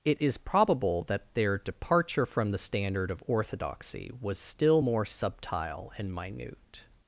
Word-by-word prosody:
It 150 -1 +1
is 140 -7 +1
probable 175 - +2
that 100 +3 -5
their 100 -4 +1
departure 170 +11 0
from 115 -3 -2
the 100 - -2
standard 95 -1 0
of 90 - -9
orthodoxy - - -3
was 100 -5 0
still 155 +1 +5
more 115 -7 +1
subtile - - -1
and 95 -3 -7
minute. 90 -9 -12
105 Hz, 145 wpm, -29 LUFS, 95-145 Hz, -, still